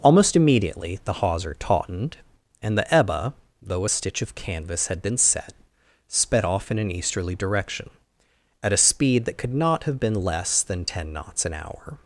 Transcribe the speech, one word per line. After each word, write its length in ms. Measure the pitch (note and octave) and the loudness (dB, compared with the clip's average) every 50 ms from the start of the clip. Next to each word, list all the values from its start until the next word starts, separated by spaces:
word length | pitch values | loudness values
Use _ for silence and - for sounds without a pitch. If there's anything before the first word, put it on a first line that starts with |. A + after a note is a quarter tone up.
| - | 8
Almost 320 | C#3 D#3 G3 G3+ - - | 8 8 8 6 6 6
immediately 640 | E3+ D#3+ D3+ C3+ A2+ G2+ D#2+ - - E2+ E2 F#2 - - | 6 6 6 6 4 2 0 -4 -6 -8 -8 -8 -6 -6
the 80 | - F#2 | -6 -2
hawser 400 | - - F2+ E2+ E2+ F2+ E2 D2 | 0 0 0 0 -2 -4 -8 -8
tautened, 640 | - - - G2+ - - - F2+ F2+ A#2 D#3+ - - - _ _ _ _ _ _ _ | -10 0 2 2 2 2 -4 -6 -6 -6 -6 -8 -12 -20 _ _ _ _ _ _ _
and 140 | - G#2+ G#2+ | -4 0 0
the 160 | G#2 - - D#3+ | 0 2 4 4
Ebba, 400 | D#3+ A#2+ F#2 D#2+ D2+ F2 C3 - - _ _ _ _ | 4 4 4 -2 -2 -4 -6 -6 -8 _ _ _ _
though 240 | - - F2+ F2+ F#2 | -6 -4 -2 -2 0
a 40 | |
stitch 340 | - - - - F#2+ - - | -2 -2 -2 -4 -4 -4 -4
of 120 | A#2 - - | -6 -6 -8
canvas 540 | - - - F2+ D#2+ D#2 F2 F2 E2 - | -10 -8 -6 -6 -6 -6 -6 -4 -4 -2
had 140 | - F#2 E2+ | -4 -4 -4
been 160 | - G2+ A#2+ | -2 -2 0
set, 360 | B2 - - - - - - - _ - _ _ _ _ _ _ _ _ | 2 2 2 2 0 -4 -10 -20 _ -20 _ _ _ _ _ _ _ _
sped 380 | _ - - - - B2+ A2+ G2+ | _ -2 -2 0 2 2 2 2
off 260 | F2 F#2+ G2 - - | 2 -2 -2 -2 -4
in 80 | A2+ G#2+ | -4 -2
an 100 | G#2+ G2 | -2 -2
easterly 460 | F2 F2 - - - G2+ F2+ F2+ F2+ | -4 -4 -4 -4 -4 -2 -4 -4 -4
direction 540 | F2 G2 F#2+ G#2 G2+ F#2 - - - - - - _ _ _ _ _ _ _ _ _ _ _ _ _ - | -4 -4 -2 -2 -2 -2 -4 -10 -12 -12 -14 -18 _ _ _ _ _ _ _ _ _ _ _ _ _ -2
at 100 | G#2 G2+ | 0 2
a 40 | |
speed 480 | G2 - - - - C#3+ C3+ B2+ A#2+ A2+ | 4 4 4 4 4 2 4 4 4 2
that 120 | - - | 0 -6
could 160 | - - A#2+ B2+ | -4 -6 -4 -2
not 300 | C#3+ D#3+ E3 E3 - - | 0 2 2 0 0 -2
have 160 | D#3 C#3 C3 | -4 -2 -2
been 140 | B2 A2 A2 | 0 0 0
less 500 | G2+ F2+ F#2 D#2+ E2+ F2+ - - - - | 0 0 0 -2 -2 -2 0 -2 -2 0
than 220 | - F#2+ F2+ E2+ | -2 -4 -4 -4
ten 300 | - - F2+ D#2+ D#2 D#2 | -6 -6 -6 -8 -8 -10
knots 320 | D#2 D2+ - - - - | -10 -12 -8 -6 -4 -4
an 80 | - D#2 | -4 -6
hour. 420 | D2+ - - - - - - D3+ - _ | -8 -10 -12 -14 -14 -14 -18 -18 -16 _